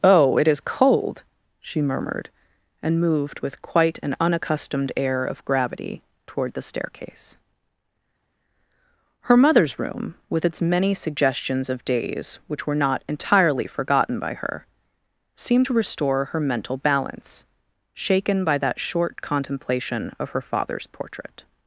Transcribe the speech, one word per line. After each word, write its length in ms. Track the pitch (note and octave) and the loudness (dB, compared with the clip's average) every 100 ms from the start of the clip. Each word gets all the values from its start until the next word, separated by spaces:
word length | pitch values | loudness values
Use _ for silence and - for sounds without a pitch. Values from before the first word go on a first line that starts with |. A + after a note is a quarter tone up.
"Oh, 340 | F#3 F#3 C3+ A#2 | 8 8 6 4
it 100 | D#3 | 4
is 140 | D3 | 2
cold," 600 | - - C#4 F3+ - - _ _ _ _ | -4 2 4 4 0 -8 _ _ _ _
she 220 | - D#3 | -6 -2
murmured, 480 | C#3+ C3 - - - _ _ _ _ _ | -2 -2 -4 -6 -10 _ _ _ _ _
and 180 | D#3+ E3 | -2 0
moved 420 | E3+ D#3 C#3+ - | 2 0 -2 -6
with 200 | - - | -8 -8
quite 380 | - E3+ E3 - | -2 2 2 0
an 140 | D3 - | -6 0
unaccustomed 720 | E3+ E3+ - D3+ - C#3 C#3 - | 0 0 -2 -2 -2 -4 -2 -2
air 260 | C3+ C3 | -2 -2
of 220 | C3 C#3 | -4 -6
gravity 580 | - C3+ B2 - G1+ - _ _ | -2 0 0 -4 -10 -10 _ _
toward 280 | - - B2+ | -10 -6 -6
the 100 | C3 | -6
staircase. 760 | - - - - - - - - _ _ _ _ _ _ _ _ _ _ _ _ _ _ _ _ _ _ | -8 -8 -10 -12 -16 -16 -20 -20 _ _ _ _ _ _ _ _ _ _ _ _ _ _ _ _ _ _
Her 160 | - A#3+ | 4 6
mother's 400 | C#4+ C#4 D#3 - | 8 6 4 -2
room, 380 | - - - - _ | -6 -6 -8 -10 _
with 160 | E3 | 0
its 160 | E3+ - | 0 0
many 320 | E3+ F3+ G3 | 0 2 0
suggestions 760 | G3 E3+ D3 C3+ B2+ - C3 C3 | -2 -4 0 0 0 -2 -2 -2
of 160 | B2+ | -4
days 540 | - B2 - - - - - | 0 -2 -2 -6 -8 -14 -8
which 180 | D#3 | -6
were 100 | - | -2
not 280 | D3 C#3+ C3+ - | 0 0 0 -4
entirely 600 | D3+ - G3+ E3+ C3 - | -6 2 4 4 2 -4
forgotten 520 | - C3 C#3 - A#2 | -6 2 2 2 -2
by 160 | D#2+ | -4
her, 300 | - - - _ _ _ _ _ _ _ | -6 -8 -8 _ _ _ _ _ _ _
seemed 320 | - - B3 | -14 0 2
to 80 | B3+ | 4
restore 520 | A#3 G#3+ - C#3+ C3+ C#3 | 2 0 -2 0 0 0
her 140 | D#3+ | -2
mental 360 | C#3+ B2 - C3+ | 0 0 -2 -2
balance, 680 | D3 C#3 - - - - - _ _ _ _ | 2 2 0 -10 -16 -18 -20 _ _ _ _
shaken 520 | - - F#3+ G3 G3 | -10 0 0 2 0
by 140 | F3 C#3+ | 0 0
that 220 | C3+ - | 0 -2
short 400 | - E3+ E3+ - | -4 -2 -2 -4
contemplation 920 | - C#3+ C#3 C#3 - B2+ - A#2 F2 - | -2 -2 -2 -6 -2 -2 -2 -6 -6 -8
of 100 | C3+ | -6
her 100 | - | -6
father's 460 | - A2 - G1+ - | -4 -4 -2 -6 -8
portrait. 580 | - - - - - _ _ | -12 -10 -10 -16 -20 _ _